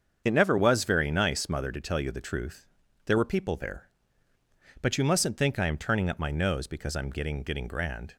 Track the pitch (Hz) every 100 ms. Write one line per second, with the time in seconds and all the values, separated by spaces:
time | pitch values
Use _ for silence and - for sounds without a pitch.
0 | _ _ 117 123 196 107 107 123 - 87
1 | 73 82 98 73 - 73 67 67 - 82
2 | 67 62 - 67 60 - _ _ _ _
3 | - 110 117 190 190 80 53 50 _ _
4 | _ _ _ _ _ _ - - 131 -
5 | 139 180 143 107 143 135 87 78 - 110
6 | 90 82 78 73 95 73 - - 76 73
7 | 67 69 76 71 67 73 60 76 85 58
8 | 58